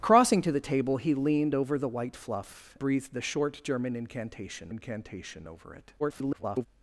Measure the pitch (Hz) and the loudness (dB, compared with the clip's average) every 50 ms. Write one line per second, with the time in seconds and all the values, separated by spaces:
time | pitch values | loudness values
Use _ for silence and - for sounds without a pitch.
0 | - - 220 240 247 - 226 185 - 170 143 143 - - 147 135 127 131 135 123 | 8 10 10 10 10 8 4 4 4 2 0 0 0 2 0 2 2 2 0 0
1 | 107 165 143 135 139 151 151 147 151 151 139 135 139 127 147 135 139 127 113 120 | 2 0 0 2 4 4 4 4 4 2 2 0 2 0 0 0 0 -2 -2 -4
2 | 120 127 - - - - 110 98 98 - - - - - - - 139 139 135 135 | -6 -6 -8 -12 -6 -6 -6 -6 -6 -8 -16 -20 -20 -20 -10 -4 0 0 0 0
3 | 131 - - 127 120 - - 147 147 147 143 - - - 135 123 123 127 120 117 | 0 -4 -8 -6 -6 -2 0 0 0 0 -2 -6 -4 -2 -2 0 0 -2 -2 -4
4 | 117 110 - 127 110 110 - - 98 92 - - - 87 110 110 - 127 110 107 | -6 -6 -6 -8 -8 -8 -8 -10 -12 -10 -10 -14 -10 -10 -10 -10 -8 -8 -8 -8
5 | 107 - - 92 92 - - 80 82 82 82 85 - 85 - - - - - _ | -8 -10 -12 -12 -12 -12 -14 -14 -14 -14 -16 -16 -16 -18 -18 -18 -20 -20 -6 _
6 | 147 147 - - 135 135 139 - - 101 104 127 120 _ _ _ | -4 -4 -4 -4 -4 -4 -4 -4 -4 -2 -2 -2 -4 _ _ _